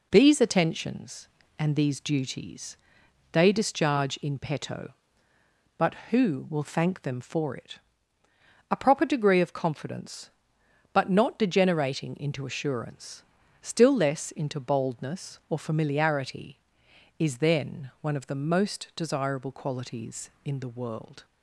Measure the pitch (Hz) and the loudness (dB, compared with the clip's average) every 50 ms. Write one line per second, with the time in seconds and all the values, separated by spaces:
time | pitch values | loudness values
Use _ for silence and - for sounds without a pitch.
0 | _ _ - 202 269 285 196 - 247 208 - 190 170 160 - - - - - - | _ _ 8 10 10 10 8 6 2 2 4 2 2 2 0 -4 -8 -8 -10 -10
1 | - 120 - - - _ _ _ _ _ _ - 156 151 147 147 147 147 135 - | -14 -14 -16 -18 -18 _ _ _ _ _ _ -4 -2 0 2 2 2 0 0 -4
2 | _ - 147 135 131 - - - - 90 - - - - - _ _ _ _ _ | _ -2 -2 -2 -2 -4 -10 -12 -12 -14 -14 -14 -16 -16 -18 _ _ _ _ _
3 | _ _ _ _ _ _ - 160 170 202 208 220 208 - - - 170 151 143 143 | _ _ _ _ _ _ 4 6 6 6 6 4 -2 -2 0 0 0 2 2 0
4 | 139 135 - - - 147 143 127 - - 151 131 - - - - - - _ _ | 0 -2 -4 -6 -6 -6 -6 -6 -4 -6 -6 -6 -6 -8 -10 -10 -10 -14 _ _
5 | _ _ _ _ _ _ _ _ _ _ _ _ _ _ _ - 165 165 - - | _ _ _ _ _ _ _ _ _ _ _ _ _ _ _ -2 -2 -2 -2 -6
6 | - - 226 247 262 208 143 131 135 131 156 147 147 - - 165 165 180 190 - | -6 0 2 2 4 2 0 -4 -6 -6 -6 -6 -6 -2 -2 0 0 0 -2 -4
7 | - 139 123 123 - - - 165 156 139 - - _ - - - _ _ _ _ | -8 -8 -8 -8 -10 -6 -4 -4 -4 -4 -6 -10 _ -20 -20 -20 _ _ _ _
8 | _ _ _ _ _ _ _ _ _ _ _ _ _ _ 208 - - 262 277 - | _ _ _ _ _ _ _ _ _ _ _ _ _ _ -4 0 4 4 4 4
9 | 330 262 302 247 208 202 185 180 175 - _ - - 170 147 - - - 123 120 | 4 0 2 2 4 4 6 6 4 2 _ -2 -2 -2 -2 -2 -8 -10 -10 -10
10 | - - - - - - _ _ _ _ _ _ _ _ _ _ _ _ _ 190 | -10 -12 -16 -16 -18 -20 _ _ _ _ _ _ _ _ _ _ _ _ _ 0
11 | 180 - 185 196 240 302 - - 220 180 - 202 185 185 175 156 143 131 139 - | 2 4 4 4 4 2 2 -2 -2 2 4 4 4 4 4 2 0 -2 -2 -6
12 | - 127 131 - 143 143 135 135 135 127 - - - 147 135 117 - 78 - _ | -8 -10 -10 -8 -8 -8 -6 -6 -8 -8 -8 -4 -4 -4 -4 -4 -6 -10 -12 _
13 | - - - - _ _ _ _ _ _ _ _ - - - - 233 269 285 233 | -18 -18 -18 -20 _ _ _ _ _ _ _ _ -14 -8 4 6 6 6 6 4
14 | 160 143 156 - - - - - 156 143 - 151 127 - 143 139 131 131 123 - | 2 2 0 -2 -8 -12 -6 -6 -6 -4 -4 -8 -2 0 0 2 2 -2 -4 -6
15 | - 127 165 185 - - - - _ _ 170 151 - - 156 156 160 147 139 147 | -8 -8 -8 -10 -12 -16 -18 -20 _ _ -6 -6 -4 -2 -2 0 0 0 2 2
16 | 156 160 151 139 135 - - - - - 143 _ _ _ _ _ _ _ _ - | 2 2 2 -2 -4 -6 -12 -14 -16 -16 -18 _ _ _ _ _ _ _ _ -20
17 | _ _ _ _ 165 151 123 120 156 160 170 147 127 - - - 139 127 _ _ | _ _ _ _ -2 -2 0 0 2 2 2 2 -2 -6 -10 -12 -14 -14 _ _
18 | - 151 147 139 - - 147 139 143 156 170 180 208 196 - - - - _ - | -4 -4 -4 -4 -6 -6 -6 -4 -2 0 2 2 0 0 -4 -12 -14 -16 _ -8
19 | 170 - 160 135 135 135 139 131 123 135 - - - 143 127 123 127 - - 117 | -6 -4 -4 -2 -2 -2 -4 -4 -6 -10 -12 -8 -6 -6 -6 -6 -8 -8 -10 -10
20 | 113 123 120 - - - _ _ _ 147 139 135 127 127 117 123 123 117 110 110 | -10 -10 -12 -14 -16 -16 _ _ _ -8 -8 -6 -8 -10 -10 -8 -8 -8 -8 -10
21 | - - 139 - - _ _ _ | -12 -16 -20 -20 -20 _ _ _